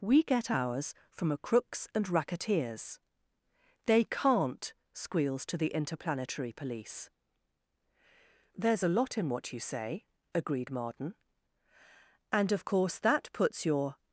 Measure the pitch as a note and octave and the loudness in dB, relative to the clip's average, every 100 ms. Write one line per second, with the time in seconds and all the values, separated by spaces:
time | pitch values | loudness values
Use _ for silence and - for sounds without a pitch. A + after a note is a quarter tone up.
0 | F#3+ C#4 D#4+ B3 G#3+ D3 B2 B2 - - | 6 6 6 0 2 0 0 -2 -6 -12
1 | _ - E3 D3 - A#3+ - - - A3 | _ -4 -2 -2 2 2 2 -12 -6 -4
2 | G3 F3 C#3+ E3+ - F#3+ A#2+ A2+ - - | 0 0 0 -6 0 0 0 -6 -12 -16
3 | _ _ _ _ _ _ _ _ - A3+ | _ _ _ _ _ _ _ _ 4 4
4 | A3+ - C4+ A#3+ C3+ D3 - - _ - | 4 2 4 4 2 -2 -12 -14 _ -16
5 | - F3+ C#3+ C3+ - D#3 D#3+ D#3+ D3 E3 | -2 0 0 -2 -6 -2 -2 0 -4 -4
6 | F3 C3+ B2+ - B2 - C#3 A#2 G#2+ - | -4 -4 -4 -6 -6 -6 -8 -8 -10 -16
7 | - _ _ _ _ _ _ _ _ _ | -18 _ _ _ _ _ _ _ _ _
8 | _ _ _ _ _ - A3+ A3 F3 F#3 | _ _ _ _ _ -2 0 2 2 2
9 | B3+ - E3 B2 - A#2+ - B2+ A2 F3 | 0 0 -2 -2 -4 -10 -6 -6 -6 -8
10 | _ _ _ - - C3+ B2 C3 A#2 - | _ _ _ -4 -2 -2 -2 -4 -4 -6
11 | C#3 - _ _ _ _ _ _ - - | -8 -8 _ _ _ _ _ _ -20 -20
12 | _ _ _ G#3 G3 G3+ - G3 F#3 - | _ _ _ 0 2 0 2 2 2 2
13 | A3 C#4+ - - F3+ - E3 C#3+ C#3 - | 2 2 -2 0 0 2 0 0 0 -6
14 | _ | _